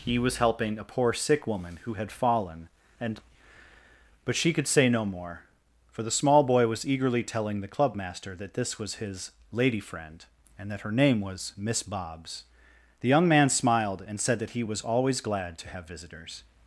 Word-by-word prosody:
He 120 0 0
was 125 +1 0
helping 115 -2 +1
a - - -10
poor 120 +3 0
sick 150 +6 +1
woman 90 -6 -6
who 115 - -7
had 110 -1 -7
fallen, 95 -10 -1 0.3
and" 115 -3 -6 1.0
But 125 - -2
she 170 - +3
could 155 -4 -1
say 145 -4 +6
no 115 -2 +1
more, 90 -3 -9 0.5
for 115 - -8
the 115 - -6
small 145 +6 +6
boy 125 -3 +4
was 115 +1 -3
eagerly 130 -3 +1
telling 105 -3 -4
the 100 - -10
clubmaster 95 - -3
that 100 -3 -12
this 125 -2 -3
was 105 -2 -6
his 100 -4 -9 0.2
"lady 120 0 +1
friend" 80 -5 -14 0.3
and 105 +1 -11
that 100 -1 -8
her 105 - -7
name 130 -1 +4
was 95 -1 -8
Miss 110 +3 -2
Bobs. 80 -8 -10 0.6
The 120 - -1
young 155 +6 +6
man 150 -3 +7
smiled 115 -7 +2
and 105 +2 -10
said 120 +2 +1
that 110 +1 -7
he 120 - -1
was 110 -3 -4
always 130 +3 +1
glad 95 -7 -5
to - - -13
have 90 -3 -13
visitors. 80 -1 -14
110 Hz, 190 wpm, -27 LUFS, 95-120 Hz, 1.0 s, man